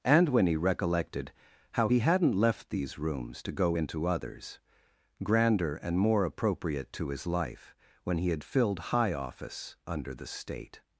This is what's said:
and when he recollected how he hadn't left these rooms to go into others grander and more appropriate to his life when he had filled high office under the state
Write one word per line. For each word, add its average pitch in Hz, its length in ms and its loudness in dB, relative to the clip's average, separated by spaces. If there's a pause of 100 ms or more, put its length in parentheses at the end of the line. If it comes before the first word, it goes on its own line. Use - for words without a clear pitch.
and 156 260 6
when 117 180 6
he 82 80 4
recollected 85 760 0 (420)
how 110 160 2
he 120 120 2
hadn't 156 340 2
left 107 380 2
these 69 280 -4
rooms 69 440 -4
to 87 100 -6
go 85 240 2
into 80 320 -2
others 60 540 -6 (640)
grander 104 520 2
and 87 220 -2
more 107 260 4
appropriate 80 720 -2
to 73 160 -4
his 69 160 -6
life 85 480 -4 (300)
when 90 140 -2
he 87 120 0
had 80 140 -2
filled 104 360 0
high 113 340 0
office - 600 -10 (120)
under 69 260 -6
the 62 140 -12
state - 540 -12 (180)